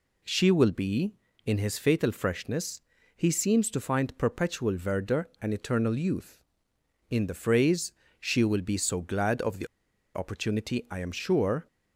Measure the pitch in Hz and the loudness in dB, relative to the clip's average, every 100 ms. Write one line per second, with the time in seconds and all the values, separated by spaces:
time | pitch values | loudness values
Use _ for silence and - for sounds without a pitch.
0 | _ _ - - 185 175 117 87 98 107 | _ _ -6 2 4 6 4 4 -2 0
1 | 196 _ _ _ - 104 104 - 143 160 | -2 _ _ _ -2 0 -2 0 0 2
2 | 135 - 98 87 - 135 - - _ _ | 0 0 -4 -4 -6 -6 -6 -14 _ _
3 | _ _ 170 156 190 226 208 135 - 131 | _ _ 0 0 2 2 2 -4 -2 -2
4 | 135 - 123 - 175 - 117 92 95 98 | -2 0 -2 0 -4 0 -2 0 -2 -2
5 | 98 135 180 _ 110 104 - 120 113 117 | 0 -2 -2 _ -6 -4 -2 0 0 0
6 | 185 120 - - _ _ _ _ _ _ | -2 -4 -8 -20 _ _ _ _ _ _
7 | _ 117 98 90 - 117 139 175 - _ | _ -2 -2 -2 2 4 4 2 -4 _
8 | _ _ - - 110 104 95 101 - 92 | _ _ -2 2 4 2 0 -2 -2 -4
9 | 85 98 101 120 110 98 - _ _ _ | -2 0 0 0 -2 -4 -12 _ _ _
10 | _ - 92 101 110 107 - 123 - 92 | _ -10 -8 -6 -2 -2 -2 -6 -4 -8
11 | 87 - - 180 95 131 - _ _ | -8 -8 0 2 2 -2 -6 _ _